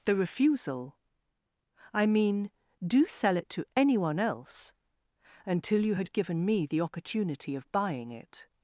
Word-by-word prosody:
"The 205 - +4
refusal?" 180 - 0 1.0
"I 210 -1 +3
mean, 205 -1 +2 0.3
do 260 - +5
sell 195 - +1
it 170 - -6
to - - -5
anyone 220 - +3
else 225 +2 -4 0.7
until 210 +3 +1
you 215 -1 +1
had 190 -2 -4
given 175 -4 -1
me 205 -7 +2
the 155 +2 -1
opportunity 165 -3 -3
of 135 0 -11
buying 150 - -2
it." 115 - -16
195 Hz, 140 wpm, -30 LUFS, 160-215 Hz, 1.0 s, do